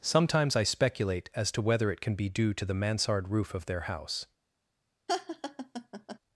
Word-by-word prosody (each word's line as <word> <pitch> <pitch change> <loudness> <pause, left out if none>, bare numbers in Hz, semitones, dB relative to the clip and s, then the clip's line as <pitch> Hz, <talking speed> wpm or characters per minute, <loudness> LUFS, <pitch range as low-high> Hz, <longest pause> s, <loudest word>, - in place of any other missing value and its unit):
Sometimes 155 -4 +4
I 110 - +4
speculate 100 -4 +1
as 105 -3 +1
to 120 - -1
whether 115 -1 +3
it 85 - -8
can 110 -4 -1
be 100 +1 -2
due 105 +1 0
to 105 - -4
the 100 -1 -2
mansard 105 -1 +1
roof 105 -1 -1
of 95 -3 -6
their 90 -2 -4
house. - - -5
105 Hz, 160 wpm, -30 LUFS, 95-115 Hz, -, Sometimes